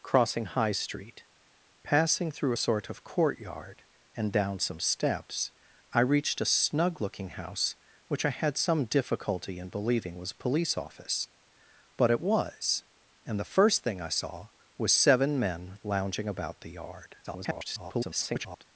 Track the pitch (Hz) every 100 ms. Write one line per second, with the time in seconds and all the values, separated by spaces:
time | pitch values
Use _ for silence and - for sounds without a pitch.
0 | - 131 117 - 104 - 110 101 - -
1 | 107 - - _ _ _ _ _ - 147
2 | 165 - 165 - 139 120 - 107 - 107
3 | - - 156 - 104 80 - - - _
4 | _ - 107 104 98 95 - 82 - -
5 | 147 87 - - - _ _ - _ -
6 | 127 147 - - - - - 147 175 165
7 | 101 - 95 - 85 98 - - _ -
8 | _ 151 151 - 156 - - 160 120 139
9 | - - - 90 - 90 90 104 107 120
10 | 92 90 90 - 127 147 170 - 73 -
11 | - - - _ _ _ _ - _ -
12 | 120 117 180 208 85 - - - _ _
13 | _ _ - 104 101 - 214 - 117 95
14 | 82 - 76 82 101 _ _ - 110 -
15 | - 127 139 143 101 85 92 95 107 98
16 | 98 95 107 92 82 - 82 87 78 90
17 | - - - 92 95 - - - 90 120
18 | 101 - - 120 - 87 -